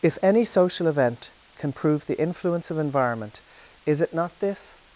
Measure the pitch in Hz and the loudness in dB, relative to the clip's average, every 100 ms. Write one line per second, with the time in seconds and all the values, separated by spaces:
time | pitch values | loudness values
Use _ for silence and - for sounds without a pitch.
0 | 170 - 190 220 220 190 180 - 170 147 | 2 2 4 4 4 2 2 2 0 2
1 | 123 120 - - - - 147 - 156 147 | 2 0 -14 -18 -20 -6 -6 -2 0 0
2 | - 143 160 175 180 170 - 160 151 139 | -2 -2 -2 -2 -2 -4 -4 -4 -2 0
3 | 123 117 107 - - - - - - 147 | 0 -2 -10 -14 -20 -20 -20 -8 -2 0
4 | 170 165 170 - 202 196 - - - | 0 -2 -6 -4 -4 -4 -12 -18 -20